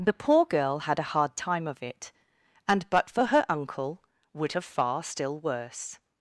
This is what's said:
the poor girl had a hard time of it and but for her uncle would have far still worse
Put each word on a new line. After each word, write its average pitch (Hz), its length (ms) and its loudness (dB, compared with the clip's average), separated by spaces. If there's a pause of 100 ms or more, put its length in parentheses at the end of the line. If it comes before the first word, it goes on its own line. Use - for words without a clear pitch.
the 180 100 2
poor 320 340 4
girl 143 320 2
had 151 180 0
a 160 60 -2 (100)
hard 147 220 2
time 170 320 -4
of 139 160 -10
it - 280 -12 (560)
and 202 220 2
but - 220 4
for 247 160 2
her 277 220 4
uncle 147 520 -4 (300)
would 151 220 -4
have 180 120 -2
far 131 380 -2
still 147 380 -6
worse 123 600 -6 (220)